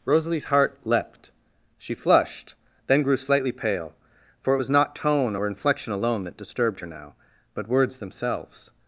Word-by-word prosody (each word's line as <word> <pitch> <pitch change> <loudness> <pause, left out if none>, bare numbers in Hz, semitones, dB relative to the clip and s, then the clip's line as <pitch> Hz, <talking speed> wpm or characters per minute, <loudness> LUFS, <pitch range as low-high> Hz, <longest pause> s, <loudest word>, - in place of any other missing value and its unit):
Rosalie's 160 +1 +1
heart 140 -1 +3
leapt, - - -2 0.5
she - - -7
flushed, - - +2 0.3
then 140 +2 +5
grew 135 -1 +2
slightly 135 -1 +1
pale, 105 -10 -3 0.5
for 135 - +2
it - - 0
was 130 -1 -3
not 145 +1 +3
tone 140 -8 +1
or 100 +1 -2
inflection 110 +2 -1
alone 110 0 -1
that 90 - -11
disturbed 105 -1 -2
her 85 - -9
now, 75 -3 -14 0.4
but 105 0 -7
words 130 +1 +2
themselves. 100 -5 -7
125 Hz, 160 wpm, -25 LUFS, 100-140 Hz, 0.5 s, then